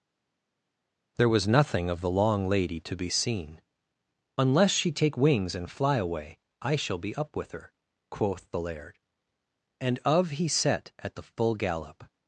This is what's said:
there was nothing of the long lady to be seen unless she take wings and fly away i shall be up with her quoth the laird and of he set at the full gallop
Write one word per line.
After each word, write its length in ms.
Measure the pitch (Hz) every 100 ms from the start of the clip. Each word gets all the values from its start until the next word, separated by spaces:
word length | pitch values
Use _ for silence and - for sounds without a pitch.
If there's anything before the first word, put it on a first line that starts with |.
| _ _ _ _ _ _ _ _ _ _ _ -
there 120 | 120
was 180 | 110 92
nothing 400 | 123 147 92 87
of 140 | 85
the 100 | 90
long 380 | 92 107 104 95
lady 320 | 98 87 82
to 160 | - 90
be 120 | 90
seen 540 | - - 110 78 80 _ _ _ _ _ _ _ -
unless 360 | 131 143 196
she 200 | - 180
take 240 | 147 151 139
wings 380 | 147 120 90
and 160 | 90 87
fly 280 | - 139 135
away 420 | 90 80 73 - _ _
i 160 | 120 147
shall 220 | - 90
be 160 | 101
up 220 | 127 151 95
with 160 | -
her 200 | 80 - _ _ _ _
quoth 400 | - 104 90 _
the 100 | 90
laird 380 | 85 80 73 _ _ _ _ _ _ _ _ _
and 200 | 127 123
of 280 | 139 160 180
he 160 | 143 170
set 440 | - 151 90 - -
at 160 | 98
the 80 | -
full 320 | - - 113
gallop 520 | 107 101 82 76 - - _